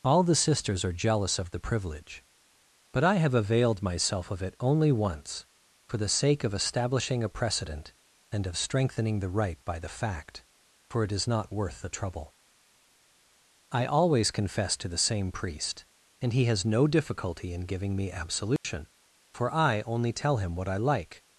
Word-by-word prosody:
All 165 +8 +6
the 175 -2 +5
sisters 125 - +3
are 90 +3 -1
jealous 105 -5 +2
of 90 -3 -6
the 90 - -7
privilege, 90 -6 -6 0.7
but 130 - +1
I 185 +4 +6
have 155 -7 +3
availed 115 -2 +3
myself 90 0 0
of 100 -2 -6
it 95 0 -6
only 150 +4 +4
once, 100 - -2 0.4
for - - -4
the 105 -3 -2
sake 140 +10 +4
of 115 -5 -1
establishing 120 +4 0
a 110 - -1
precedent 75 -4 -3 0.4
and 100 -2 -3
of 90 -2 -6
strengthening 115 -5 0
the 95 -1 -4
right 100 -3 -2
by 85 - -5
the 85 +1 -10
fact, - - -7 0.5
for 115 - 0
it 105 - -3
is 100 +1 0
not 110 -5 -1
worth 100 -6 -5
the - - -8
trouble. - - -7 1.4
I 120 - +1
always 145 -5 +4
confess 100 -4 -1
to - - -7
the 85 -1 -8
same 100 -2 +2
priest, - - -5 0.4
and 125 -2 0
he 130 0 +4
has 110 -5 +2
no 115 +7 +4
difficulty 95 - -1
in 90 +1 -7
giving 100 +1 -4
me 95 -1 -3
absolution, 85 -2 -3 0.5
for 125 +2 -2
I 155 -10 +3
only 115 +1 -1
tell 145 +6 +1
him 90 -4 -4
what 95 +1 -5
I 95 0 -2
like." 120 - -1
105 Hz, 175 wpm, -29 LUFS, 95-125 Hz, 1.4 s, All